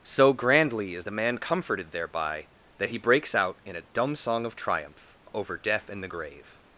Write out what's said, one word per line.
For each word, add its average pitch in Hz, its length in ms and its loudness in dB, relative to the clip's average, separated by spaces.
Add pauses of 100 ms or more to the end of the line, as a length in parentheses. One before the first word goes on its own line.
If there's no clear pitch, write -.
So 135 300 6
grandly 120 600 2
is 90 100 -8
the 101 80 -8
man 113 280 -2
comforted 104 520 -2
thereby, 80 560 -4 (320)
that 98 120 -2
he 117 80 -6
breaks 120 360 2
out 95 300 0
in 95 100 -12
a 82 80 -8
dumb 135 320 -2
song 117 320 -2
of 113 80 -8
triumph 76 640 -6 (160)
over 95 220 -4
death 104 320 -2
and 101 140 -8
the 92 40 -8
grave. 78 580 -12 (140)